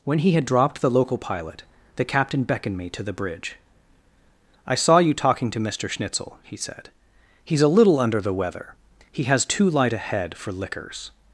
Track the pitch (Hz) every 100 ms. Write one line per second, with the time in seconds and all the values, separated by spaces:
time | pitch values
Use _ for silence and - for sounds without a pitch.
0 | - 156 180 165 127 127 143 - 139 123
1 | 127 123 - 92 80 - - _ _ -
2 | 131 139 135 143 120 120 113 92 87 -
3 | 104 92 95 82 - - _ _ _ _
4 | _ _ _ _ _ _ - 127 - 165
5 | 170 143 135 - 120 110 107 - 101 -
6 | 98 - - - - 104 - - - _
7 | _ _ _ _ - 156 147 185 208 147
8 | 117 107 98 95 90 - - - _ _
9 | _ - 131 131 - - 196 147 123 110
10 | - 104 87 - - 92 92 - - -
11 | - _ _